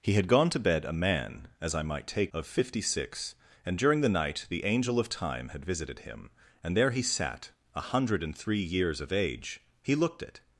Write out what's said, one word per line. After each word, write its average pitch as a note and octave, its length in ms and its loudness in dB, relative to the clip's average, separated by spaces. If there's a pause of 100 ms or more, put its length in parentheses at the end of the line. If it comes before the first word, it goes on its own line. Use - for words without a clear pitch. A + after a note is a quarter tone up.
He G2 100 2
had G2+ 140 4
gone C#3 220 6
to D#3+ 100 0
bed E2+ 260 2
a C#2 80 -4
man, E2 540 0 (120)
as E2 160 -2
I D#2 80 0
might D2+ 240 -4
take - 260 -2
of E2 140 -4
fifty B2+ 340 -2
six, - 540 -4 (300)
and F2+ 120 -2
during D3 240 4
the C3+ 80 4
night D#2 400 0
the - 160 -4
angel A#2+ 340 2
of A2+ 100 0
Time B1+ 400 -6
had C#2+ 160 -10
visited D#2 360 -4
him, A1 280 -14 (340)
and F2 140 2
there B2+ 140 6
he B2 120 -2
sat, - 480 -4 (240)
a D#2+ 60 -4
hundred A2+ 420 2
and D2+ 120 -4
three G#2+ 260 0
years E2+ 400 0
of D2 120 -4
age! E2+ 480 -2 (200)
He C#3 140 2
looked D#3+ 280 0
it. - 180 -14 (180)